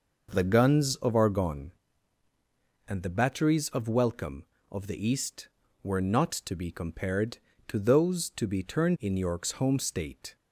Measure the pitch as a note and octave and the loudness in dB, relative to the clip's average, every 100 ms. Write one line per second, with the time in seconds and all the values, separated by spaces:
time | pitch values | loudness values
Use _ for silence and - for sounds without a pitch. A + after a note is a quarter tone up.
0 | _ _ - F#2+ F#2 A2 C3 D3 C#3 B2+ | _ _ -4 -2 4 6 6 4 2 -2
1 | B2+ A2 A2 G2 F2+ C#2+ C#2+ _ _ _ | 0 4 4 2 -2 -4 -10 _ _ _
2 | _ _ _ _ _ _ _ _ - F#2+ | _ _ _ _ _ _ _ _ -8 -6
3 | F2+ F#2 C3 - D#3 D#3 D3 C#3 A#2 A2+ | -4 0 0 2 2 2 0 -4 0 2
4 | B2 - D#2 C2+ - _ _ G2+ G2+ F2+ | 2 0 -8 -8 -14 _ _ -10 -8 -4
5 | G#2 C3 - - - _ _ _ G2 F#2+ | -2 -2 -4 -10 -20 _ _ _ -4 0
6 | F#2+ A#2 E3 - - E2+ F2 - E2+ - | 2 2 0 -4 -8 -6 -6 -6 -8 -6
7 | F#2+ F#2+ A2+ - _ _ - A2 G2+ C#3+ | -2 -2 -2 -6 _ _ -8 -2 4 4
8 | F3 F3+ - - A2 G2 F2+ D#3 E3+ F3 | 4 -2 -6 -4 -2 -2 -4 -2 0 0
9 | G2+ F#2+ F2+ E2+ - - C3 C3+ - - | 0 0 -2 -2 -6 -2 0 0 -2 -6
10 | D2+ - - _ _ | -8 -10 -20 _ _